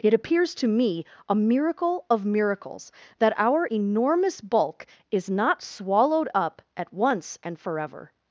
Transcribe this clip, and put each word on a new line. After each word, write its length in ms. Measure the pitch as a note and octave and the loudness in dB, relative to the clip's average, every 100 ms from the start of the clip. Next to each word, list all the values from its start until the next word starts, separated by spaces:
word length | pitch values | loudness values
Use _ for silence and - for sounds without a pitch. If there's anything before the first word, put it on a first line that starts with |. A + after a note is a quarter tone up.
It 120 | G#3+ | 4
appears 400 | A3 - E4+ F4 | 2 2 0 0
to 120 | - A#3+ | 0 0
me 380 | G#3+ B3 E3+ - - - | 2 0 -2 -8 -18 -2
a 80 | G#3+ | 0
miracle 680 | G#3+ B3+ D#4 E4 F4 F4 - | 2 2 0 0 -2 -2 -2
of 140 | A3 | 0
miracles 640 | G3+ G#3+ G#3 G3 - - - - - _ | 0 0 0 -2 -8 -14 -18 -20 -20 _
that 160 | A3 - | 0 2
our 280 | A3 D4+ | 2 2
enormous 760 | F4 A3 G3+ G#3 B3+ E4+ F#4+ - | 0 0 0 0 2 2 0 -2
bulk 440 | G3 A3+ D3+ - - - _ | 0 0 0 -4 -20 -20 _
is 180 | G3 F3+ | -4 -2
not 340 | F#3+ A#3+ F4+ | 0 0 -2
swallowed 640 | - - F#3+ G3 C#4 D#4 D4+ | -6 -12 0 2 4 2 0
up 260 | G3 E3 - _ - | -2 -2 -6 _ -12
at 160 | E3+ | -10
once 460 | F3+ B3+ G#3+ - - | -2 0 0 -6 -12
and 160 | F3 E3+ | -10 -8
forever. 520 | F#3+ D#3 D3+ - - _ _ | -6 -6 -6 -12 -20 _ _